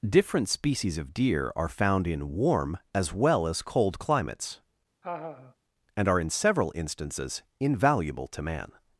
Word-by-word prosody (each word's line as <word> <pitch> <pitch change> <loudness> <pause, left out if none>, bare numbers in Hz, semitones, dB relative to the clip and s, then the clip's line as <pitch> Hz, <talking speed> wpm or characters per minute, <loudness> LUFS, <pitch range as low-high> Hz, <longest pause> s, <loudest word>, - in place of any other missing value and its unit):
Different 190 - +4
species 110 - 0
of 75 -4 -8
deer 120 - +1
are - - -2
found 95 -3 +2
in 70 -4 -4
warm 75 +4 +1
as 95 -5 -1
well 80 - +4
as 80 0 -1
cold - - 0
climates, - - -1 1.4
and 100 -1 +1
are 90 -1 +5
in 80 -2 -3
several 210 - +3
instances 75 -5 -6 0.2
invaluable 140 - +2
to - - -10
man. 75 -3 -6
85 Hz, 140 wpm, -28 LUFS, 75-110 Hz, 1.4 s, are